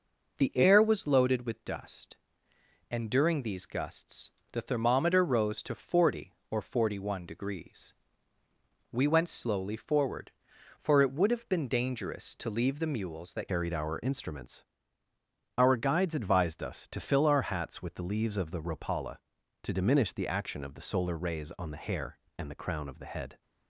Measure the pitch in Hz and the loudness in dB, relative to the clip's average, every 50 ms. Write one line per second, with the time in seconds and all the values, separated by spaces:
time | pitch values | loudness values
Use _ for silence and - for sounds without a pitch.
0 | _ _ _ _ _ _ _ - 135 123 _ 123 131 185 196 208 220 214 220 208 | _ _ _ _ _ _ _ 0 0 2 _ 4 6 8 8 8 8 6 2 0
1 | - 147 139 131 127 127 131 123 120 120 110 _ _ - 85 - - - - - | 2 4 4 4 6 4 2 0 0 -4 -6 _ _ -6 -6 -6 -8 -12 -14 -14
2 | - _ - _ _ _ _ _ _ _ _ _ _ _ _ _ _ _ 120 117 | -14 _ -20 _ _ _ _ _ _ _ _ _ _ _ _ _ _ _ -4 -4
3 | 117 107 120 131 151 170 165 147 120 113 98 92 - _ - 92 78 76 - - | -2 0 2 2 4 4 2 0 -2 -2 -4 -4 -6 _ -4 -4 -4 -4 -8 -14
4 | - - - - - - _ _ _ _ - 120 - - 127 113 113 117 123 135 | -12 -8 -6 -6 -6 -8 _ _ _ _ -6 -6 -4 -2 -2 2 2 4 4 4
5 | 151 170 180 185 180 156 127 113 110 107 107 - - - 120 - - - - 175 | 2 4 2 2 2 4 2 2 2 2 -2 -4 -6 -8 -8 -8 -6 0 2 4
6 | 175 147 92 78 - - _ _ _ _ 113 107 - - - 123 113 107 101 98 | 4 4 2 -2 -10 -12 _ _ _ _ -4 -4 -4 0 0 2 2 2 0 -2
7 | 95 101 101 92 87 85 82 - 98 101 101 87 - - _ - - - _ _ | -2 -4 -4 -4 -6 -10 -10 -8 -6 -6 -6 -6 -10 -12 _ -14 -14 -14 _ _
8 | _ _ _ _ _ _ _ _ _ _ _ _ _ _ _ _ _ _ - 120 | _ _ _ _ _ _ _ _ _ _ _ _ _ _ _ _ _ _ 0 0
9 | 135 147 156 160 170 170 - - - 117 104 95 95 98 107 110 - - 151 147 | 2 4 4 2 2 0 -4 -4 -2 0 0 0 -2 -4 -6 -8 -2 0 2 2
10 | 143 120 82 76 - - _ _ _ _ _ - - - - _ _ - 147 143 | 2 0 -2 -8 -10 -14 _ _ _ _ _ -20 -20 -20 -20 _ _ 4 6 6
11 | 139 127 131 139 185 214 240 226 - _ 185 170 147 117 135 120 123 131 127 - | 6 4 4 2 2 2 2 -2 -2 _ -2 -2 0 0 0 0 0 -2 -4 -4
12 | 104 82 73 - - - - - - 117 104 117 120 131 139 147 165 160 147 113 | -4 -6 -6 -4 -6 -6 -6 -4 -4 -2 0 2 2 2 0 0 -2 -2 -2 -2
13 | 95 87 80 80 87 - - 113 - - 98 87 85 85 82 78 78 78 80 - | -4 -4 -6 -8 -10 -8 -8 -8 -4 0 0 0 0 0 0 -2 -2 -2 -2 -2
14 | - 131 139 - - 165 - 69 - - - - _ _ _ _ _ _ _ _ | -2 -2 -2 -2 -4 -6 -6 -6 -10 -12 -14 -18 _ _ _ _ _ _ _ _
15 | _ _ _ _ _ _ _ _ _ _ _ - 127 131 131 117 117 139 147 170 | _ _ _ _ _ _ _ _ _ _ _ 4 4 4 4 4 2 0 2 2
16 | 190 165 160 147 110 92 101 92 90 85 80 - 71 64 - - - _ - 98 | 0 0 -2 -4 2 4 4 4 4 2 -2 -6 -8 -8 -8 -12 -14 _ -10 -10
17 | - - 139 139 151 151 147 139 113 - 104 90 82 - - - - 85 _ - | -2 2 2 4 4 4 2 2 2 -2 -4 -4 -4 -6 -8 -8 -8 -8 _ -4
18 | 90 90 104 107 110 113 101 101 87 80 90 82 78 85 80 - - - 90 78 | -4 -2 -2 0 -2 0 0 -2 -2 -2 -4 -4 -4 -4 -6 -4 -4 -4 -4 -2
19 | 69 60 - - _ _ _ _ _ _ _ _ - - 90 92 90 107 139 147 | -4 -6 -10 -12 _ _ _ _ _ _ _ _ -6 -4 0 2 2 4 4 4
20 | 110 - - - 98 - 85 98 101 - - 76 69 69 69 - - - - 95 | 2 0 -2 -6 -4 -2 -4 -4 -4 -6 -8 -8 -8 -8 -10 -12 -10 -4 -2 -2
21 | 90 90 85 80 82 87 82 78 76 78 - - 87 78 73 - - - 95 78 | 0 0 -2 -2 -2 -4 -4 -4 -6 -8 -8 -8 -8 -8 -8 -8 -6 -4 -4 -4
22 | 67 60 - _ _ _ _ - - 71 - - - - 82 78 73 69 - - | -4 -8 -10 _ _ _ _ -10 -8 -8 -8 -8 -6 -4 -4 -4 -4 -6 -8 -12
23 | - - - 80 67 - - _ _ _ _ _ _ | -14 -8 -8 -8 -8 -8 -12 _ _ _ _ _ _